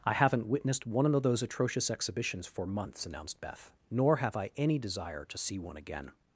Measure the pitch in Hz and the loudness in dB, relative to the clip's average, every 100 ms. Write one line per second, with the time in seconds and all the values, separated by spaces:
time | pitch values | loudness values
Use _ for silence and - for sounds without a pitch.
0 | 113 107 135 123 107 139 135 131 117 113 | 2 4 6 4 2 0 2 -2 0 2
1 | 151 143 131 120 120 - 123 127 - 117 | 4 4 4 2 0 0 0 2 -2 -2
2 | - 101 117 92 90 - 90 101 82 - | -4 -2 -4 -4 -8 -6 -2 -2 -4 -8
3 | 85 76 78 - - - - _ _ 117 | -8 -8 -8 -10 -10 -12 -18 _ _ 2
4 | 139 156 120 107 98 - 147 151 110 92 | 4 4 2 -2 -6 0 0 0 -2 -6
5 | 85 76 73 - - 98 87 76 71 76 | -6 -8 -10 -4 -2 -2 -6 -10 -8 -8
6 | 69 - _ | -8 -16 _